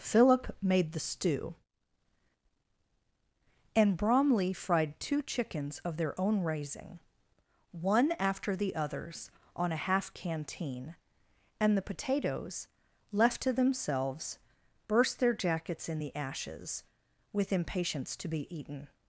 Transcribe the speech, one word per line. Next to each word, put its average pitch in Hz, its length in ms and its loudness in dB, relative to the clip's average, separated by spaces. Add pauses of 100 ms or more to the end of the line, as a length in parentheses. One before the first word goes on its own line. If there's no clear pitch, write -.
Philip 254 600 6
made 185 300 4
the 165 60 -4
stew, - 540 -2 (2250)
and 208 200 6
Bromley 220 560 4
fried 160 480 0
two 285 220 0
chickens 151 640 -4
of 160 120 -4
their 160 220 -2
own 202 220 2
raising, 160 580 -6 (720)
one 202 480 2
after 196 360 -2
the 190 200 -2
others, 151 540 -6 (260)
on 175 160 -2
a 160 60 -4
half 190 380 -2
canteen, 151 800 -6 (640)
and 214 180 4
the 185 60 0
potatoes, 180 840 -4 (440)
left 226 320 2
to 254 100 2
themselves, 156 880 -2 (480)
burst 233 320 2
their 240 140 4
jackets 165 540 -2
in 160 120 -4
the 151 180 -6
ashes - 680 -8 (500)
with 202 180 0
impatience 175 640 -2
to - 140 -8
be 151 200 -4
eaten. 143 380 -10 (220)